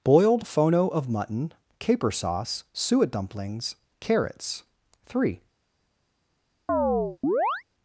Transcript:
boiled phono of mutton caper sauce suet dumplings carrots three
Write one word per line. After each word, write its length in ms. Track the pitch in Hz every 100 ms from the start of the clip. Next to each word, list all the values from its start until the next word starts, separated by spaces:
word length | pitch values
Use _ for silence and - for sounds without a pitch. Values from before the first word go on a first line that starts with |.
boiled 420 | - 147 208 233
phono 460 | 202 - 156 170 185
of 160 | 160 127
mutton 460 | 110 101 110 160 - _ _
caper 320 | - 247 107
sauce 540 | - 92 87 107 - _
suet 400 | - - 254 143
dumplings 640 | 107 98 101 98 110 - - _ _
carrots 640 | - 220 - - - - _ _ _ _ -
three 360 | 247 208 87 _ _ _ _ _ _ _ _ _ _ _ _ - 311 440 - - 370 285 466 807 831 - _